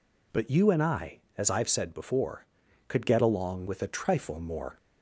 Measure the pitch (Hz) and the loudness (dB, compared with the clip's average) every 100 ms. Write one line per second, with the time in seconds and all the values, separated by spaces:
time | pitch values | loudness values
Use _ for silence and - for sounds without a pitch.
0 | _ _ _ 113 110 143 208 165 160 113 | _ _ _ -4 2 4 4 4 2 -2
1 | 78 - _ - 101 98 117 - 87 80 | -6 -14 _ 0 0 2 0 -2 -4 -8
2 | - 131 95 - _ _ _ _ _ 127 | -4 -2 -2 -8 _ _ _ _ _ -2
3 | - 113 113 101 92 92 92 95 98 - | 4 4 4 2 -2 -6 -6 -6 -6 -4
4 | - 175 - 78 82 80 67 - _ _ | -2 -2 -2 -8 -6 -6 -8 -12 _ _